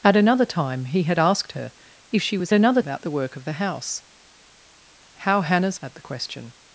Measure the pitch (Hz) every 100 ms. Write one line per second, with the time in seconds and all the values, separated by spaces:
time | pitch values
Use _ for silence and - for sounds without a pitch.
0 | 202 202 208 254 240 175 139 131 127 175
1 | 160 170 165 202 - 139 120 - - -
2 | _ 214 - 196 175 208 226 254 147 139
3 | 170 147 131 139 135 151 196 135 - -
4 | _ _ - _ _ _ _ _ _ _
5 | _ - 196 202 156 180 190 185 135 -
6 | - 127 - 135 117 - _